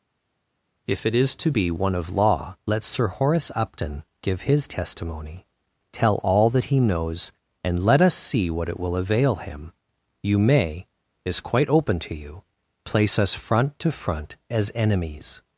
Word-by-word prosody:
"If - - -3
it 110 +1 0
is 130 +2 +3
to 160 - 0
be 105 - +1
one 95 +3 -1
of 90 0 -5
law, 100 -1 +1
let 110 +1 -1
Sir 120 -3 +1
Horace 140 - +1
Upton 85 -9 -5 0.2
give 95 -1 -3
his 145 +1 +2
testimony, 80 +1 -6 0.5
tell - - +2
all 105 +5 +3
that 130 +1 +1
he 140 -2 +2
knows, 85 -7 -1 0.3
and 90 0 -2
let 115 - +6
us 180 -3 +6
see 100 - +1
what 85 +1 -4
it 85 - -5
will 90 0 -3
avail 110 +7 +2
him. 75 -1 -12 0.5
You 100 0 +1
may 100 - +3 0.4
is - - -1
quite 145 -2 0
open 145 - +3
to 80 - -7
you 75 -1 -14 0.4
place 105 -2 +3
us 100 -4 +5
front 130 +6 0
to 165 - +1
front 75 - -6
as 110 -3 0
enemies. 95 -9 -2
100 Hz, 165 wpm, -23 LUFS, 85-120 Hz, 0.5 s, let